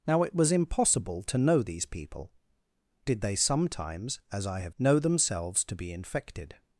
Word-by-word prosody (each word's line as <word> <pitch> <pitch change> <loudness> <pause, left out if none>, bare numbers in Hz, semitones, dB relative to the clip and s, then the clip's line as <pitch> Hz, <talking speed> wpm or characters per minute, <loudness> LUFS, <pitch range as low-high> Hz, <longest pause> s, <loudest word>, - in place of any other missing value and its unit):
Now 160 +2 +4
it 175 - -6
was 165 -1 +4
impossible 165 - +2
to 130 - -3
know 150 +4 +4
these 85 -5 -5
people, 85 -7 -14 0.7
did 125 -6 -2
they 100 -3 -3
sometimes, 125 - -1
as 100 0 -5
I 95 -1 -5
have 85 -2 -11
know 140 +3 +5
themselves 100 - +2
to 105 - -9
be 90 -1 -9
infected. 90 -1 -10
110 Hz, 170 wpm, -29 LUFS, -, 0.7 s, know